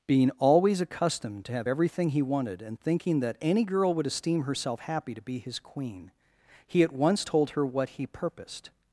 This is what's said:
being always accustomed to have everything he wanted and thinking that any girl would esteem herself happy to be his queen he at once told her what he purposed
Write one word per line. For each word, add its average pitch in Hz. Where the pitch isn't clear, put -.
being 135
always 180
accustomed 117
to 117
have 120
everything 165
he 143
wanted 127
and 110
thinking 165
that 120
any 185
girl 190
would 156
esteem 165
herself 127
happy 156
to 110
be 127
his 120
queen 104
he 175
at 160
once 147
told 151
her 147
what 131
he 135
purposed -